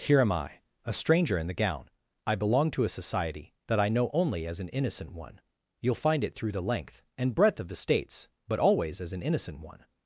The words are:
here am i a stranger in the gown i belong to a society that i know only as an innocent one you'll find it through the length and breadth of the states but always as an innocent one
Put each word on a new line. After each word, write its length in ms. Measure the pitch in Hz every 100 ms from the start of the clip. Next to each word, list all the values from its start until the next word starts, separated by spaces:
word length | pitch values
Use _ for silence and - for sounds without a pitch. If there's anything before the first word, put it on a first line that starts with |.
here 160 | - 143
am 120 | 113
i 300 | 87 71 - _ _
a 100 | -
stranger 440 | - - 165 151 90
in 80 |
the 80 | 82
gown 340 | 92 104 71 - _ _ _
i 80 | -
belong 380 | 107 107 123 156
to 120 | -
a 60 | 110
society 640 | - - 104 82 80 73 _ -
that 120 | 110
i 80 | 104
know 220 | 113 123
only 340 | 160 175 90 82
as 120 | 87
an 80 | 90
innocent 420 | 135 131 - 82
one 280 | 85 71 98 _ _ _ _
you'll 140 | 120
find 300 | 117 156 156
it 100 | 101
through 200 | - 110
the 60 | 95
length 440 | 90 110 - - _ -
and 160 | 127
breadth 240 | 113 214 -
of 80 | 87
the 80 |
states 520 | 90 - 123 - - - _ -
but 100 | 110
always 420 | 165 185 80 78
as 140 | 87
an 80 | 92
innocent 380 | 117 165 - 76
one 260 | 82 - _ _